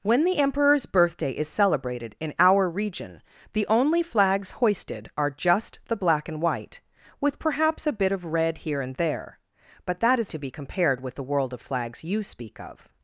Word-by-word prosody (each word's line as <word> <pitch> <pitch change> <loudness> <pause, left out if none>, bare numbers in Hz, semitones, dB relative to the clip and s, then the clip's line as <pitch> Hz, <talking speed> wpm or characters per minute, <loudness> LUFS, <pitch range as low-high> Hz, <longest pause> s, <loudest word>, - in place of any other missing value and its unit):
When 235 +9 +3
the 370 -3 +1
Emperor's 285 0 +3
birthday 175 -6 +2
is 150 +3 -2
celebrated 125 - 0
in 155 -2 -5
our 190 +1 +6
region 175 - -5 0.3
the 215 -1 0
only 280 +10 +3
flags 200 - +2
hoisted 200 - -1
are 145 0 +1
just 175 +9 +1
the 230 - -1
black 165 -7 +1
and 155 -2 -6
white, 170 - -2 0.4
with 290 -1 0
perhaps 315 +1 +1
a 300 - +1
bit 195 -4 0
of 190 -3 -3
red 165 0 -1
here 145 -3 -3
and 130 0 -7
there, 160 0 -3 0.5
but 180 0 -3
that 245 +4 +4
is 225 - -1
to 155 - -2
be 140 -2 -6
compared 140 0 -1
with 130 -1 -8
the 135 - -7
world 135 -2 -1
of 125 - -9
flags 120 +1 -5
you 210 +5 -2
speak 120 - -6
of. - - -15
175 Hz, 195 wpm, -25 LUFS, 145-220 Hz, 0.5 s, our